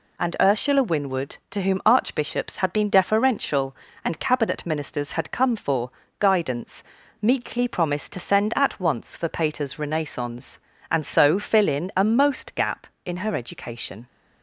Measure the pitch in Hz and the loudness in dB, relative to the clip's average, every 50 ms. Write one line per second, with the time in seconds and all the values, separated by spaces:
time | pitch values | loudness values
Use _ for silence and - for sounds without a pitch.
0 | _ _ _ - 175 170 165 - 190 196 214 - - - 277 277 254 190 170 147 | _ _ _ -4 -4 -2 2 4 4 4 4 4 2 2 2 2 4 2 0 0
1 | 143 135 131 131 139 139 - - _ _ - 208 180 196 190 180 - 214 240 269 | 0 -2 -2 -2 -4 -4 -8 -20 _ _ -6 -2 0 0 0 4 4 4 4 4
2 | - - - - 151 - - 143 - - - - - 180 _ 214 214 202 - 190 | 2 0 -4 -4 -4 -2 -4 -4 -4 -4 -4 -2 -2 0 _ 0 0 4 4 4
3 | 180 - 214 220 247 262 226 190 - - - 139 135 135 - - - - - - | 4 4 0 2 2 2 0 -2 -4 -2 -2 -2 -2 -2 -8 -16 -20 -20 -20 -8
4 | _ - 165 - - - 247 - - 180 131 - - 170 156 147 143 - - 147 | _ -6 -6 -4 0 0 0 2 2 -2 -2 -6 -4 -4 -4 -2 -4 -4 -4 -4
5 | 147 - - - 156 - - - 254 262 233 - - - 139 123 120 127 _ _ | -4 -2 -4 -4 -4 -4 -2 0 0 0 0 -2 0 -2 0 0 -2 -6 _ _
6 | _ _ _ _ 208 196 190 180 160 - 120 120 120 - - - - - - - | _ _ _ _ 2 2 4 2 0 -2 -4 -4 -4 -8 -10 -12 -12 -16 -20 -20
7 | - - _ _ - 214 269 247 - - - 240 247 240 - - 170 147 143 147 | -20 -20 _ _ 2 2 2 2 -2 -6 -2 -2 -2 0 0 0 0 0 0 -4
8 | - - - 185 - - 208 202 202 214 - - 277 - - - 185 165 135 113 | -4 -6 -6 -2 0 2 2 2 2 0 0 0 0 -2 -2 -2 0 0 0 0
9 | - - - - - 160 - - 160 151 151 - 147 135 - - 151 147 151 160 | -6 -10 -8 -6 -6 -4 -2 -2 -2 -2 0 -4 -6 -6 -4 -6 -4 -2 -2 -4
10 | 160 - - - 123 120 120 123 - - - - _ _ _ _ - - 160 160 | -4 -4 -4 -4 -4 -6 -6 -8 -8 -8 -10 -10 _ _ _ _ -6 -2 -2 0
11 | 151 - - 170 147 143 165 202 - - - 214 208 165 139 143 165 185 - - | 0 2 4 6 6 6 4 2 0 2 2 4 4 4 0 -2 -4 -2 0 0
12 | 202 214 226 240 285 294 269 - - - _ - 110 107 - - - - _ _ | 2 4 4 4 4 2 2 -2 -8 -8 _ -2 -2 -2 -4 -8 -12 -20 _ _
13 | _ 175 175 180 190 220 180 131 120 - - - - 127 117 117 - - 101 104 | _ -8 -6 -4 -4 -2 -2 -4 -6 -6 -12 -12 -10 -10 -10 -10 -10 -10 -10 -12
14 | 123 _ _ _ _ _ _ _ | -14 _ _ _ _ _ _ _